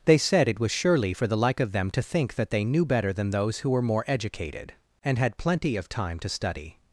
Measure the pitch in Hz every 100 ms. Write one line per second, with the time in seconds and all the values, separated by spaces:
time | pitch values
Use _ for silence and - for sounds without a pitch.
0 | - 156 - 190 127 104 113 - 180 165
1 | 98 90 117 107 120 131 117 98 95 135
2 | - 175 127 - 110 107 107 151 160 123
3 | 101 98 101 101 107 - 135 127 123 110
4 | 127 135 107 - 80 - - - _ _
5 | 139 123 123 - 170 175 160 104 - -
6 | 90 80 98 - 98 73 78 - _